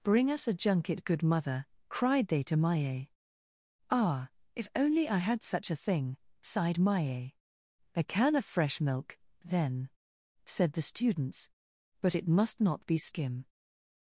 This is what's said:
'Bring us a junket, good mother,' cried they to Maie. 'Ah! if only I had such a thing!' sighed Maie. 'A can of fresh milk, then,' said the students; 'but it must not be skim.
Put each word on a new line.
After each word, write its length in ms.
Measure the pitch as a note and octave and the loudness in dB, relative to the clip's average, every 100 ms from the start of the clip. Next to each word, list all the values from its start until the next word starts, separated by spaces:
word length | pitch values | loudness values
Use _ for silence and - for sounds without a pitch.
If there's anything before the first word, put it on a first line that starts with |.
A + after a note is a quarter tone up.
'Bring 280 | - A3 C4 | 4 4 4
us 160 | D4 - | 0 -2
a 60 | |
junket, 520 | F3+ G#3+ F#3 D#3+ E3 | 0 2 2 0 -4
good 160 | - E3 | -2 0
mother,' 460 | D#3+ E3 C#3+ C3 - - _ | 2 2 0 -6 -8 -20 _
cried 400 | - B3 C#4 G3+ | -2 2 2 2
they 120 | D3+ | 0
to 140 | C3+ D#3 | 2 2
Maie. 540 | E3 E3+ C#3 C3 C3+ _ _ _ _ _ _ _ _ | 2 2 0 -4 -8 _ _ _ _ _ _ _ _
'Ah! 380 | B3+ G3 C3+ C3 _ _ | 0 2 0 -6 _ _
if 120 | - - | -10 -8
only 320 | - D4 D#4 D#4 | 0 2 2 2
I 100 | F#3+ | 0
had 240 | F#3 A#3 | 0 -2
such 260 | - F3+ - | -2 -4 -2
a 60 | |
thing!' 420 | D#3+ - E3+ C3 C3 - _ | -4 -2 -2 -2 -6 -16 _
sighed 380 | - G#3 E3+ E3+ | -4 0 0 2
Maie. 560 | F#3+ G3 C#3+ B2+ B2+ _ _ _ _ _ _ | 2 2 -2 -4 -8 _ _ _ _ _ _
'A 80 | - | -4
can 300 | D#3 F#3+ C4+ | -2 2 2
of 80 | D4+ | 2
fresh 380 | - - D3 - | 0 0 0 0
milk, 380 | D3 C3 - - - _ | 0 -2 -6 -20 -20 _
then,' 440 | E3+ F3 C#3+ B2+ C3+ _ _ _ _ _ | -4 0 0 -2 -8 _ _ _ _ _
said 300 | - - E3+ | -4 0 0
the 80 | D#3+ | 0
students; 680 | - - A#3+ E3+ C3 - - _ _ _ _ _ | -4 -2 -2 0 -4 -6 -12 _ _ _ _ _
'but 160 | F#3 E3+ | -2 0
it 120 | E3+ | 2
must 320 | F3 A3 - | 2 2 0
not 240 | G3+ D3+ - | 0 0 -2
be 120 | E3 | -2
skim. 480 | - - C3+ B2 - _ _ _ _ _ | -2 -4 -4 -6 -12 _ _ _ _ _